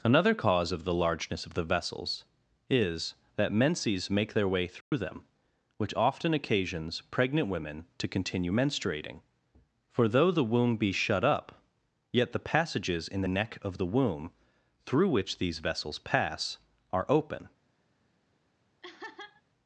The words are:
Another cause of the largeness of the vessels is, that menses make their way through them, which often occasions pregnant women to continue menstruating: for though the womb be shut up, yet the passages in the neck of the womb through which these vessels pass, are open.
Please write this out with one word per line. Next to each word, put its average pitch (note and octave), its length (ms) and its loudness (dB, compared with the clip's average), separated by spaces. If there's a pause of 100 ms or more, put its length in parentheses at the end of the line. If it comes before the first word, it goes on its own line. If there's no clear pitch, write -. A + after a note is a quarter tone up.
Another E3 300 6
cause F2+ 380 2
of E2 120 -4
the F2 120 0
largeness E2+ 500 0
of - 80 -16
the F2+ 100 -2
vessels - 600 -4 (460)
is, F#2 460 0 (200)
that F#2+ 160 0
menses A2+ 580 0
make G#2 220 0
their G#2 160 0
way F#2 180 0
through - 300 -8
them, F#2+ 300 -8 (500)
which G#2 180 -4
often C#3 400 0
occasions F#2 760 -2
pregnant C3 380 0
women D#2+ 380 -6 (120)
to G2 100 -4
continue F#2 440 -2
menstruating: G2+ 680 -2 (680)
for A#2 180 4
though C#3+ 240 4
the D#3+ 120 2
womb A#2+ 340 2
be G2+ 160 2
shut F#2+ 280 0
up, B2+ 300 0 (600)
yet A#2+ 180 4
the G#2+ 80 -2
passages G2 720 -2
in G2 100 -4
the F#2+ 100 0
neck F#2+ 360 -2
of F#2 160 -6
the F#2+ 80 -2
womb F2 460 -2 (520)
through E3+ 240 2
which A2 300 -2
these E2+ 220 -2
vessels D2+ 380 -6
pass, - 600 -2 (340)
are F#2 160 0
open. - 400 0 (2250)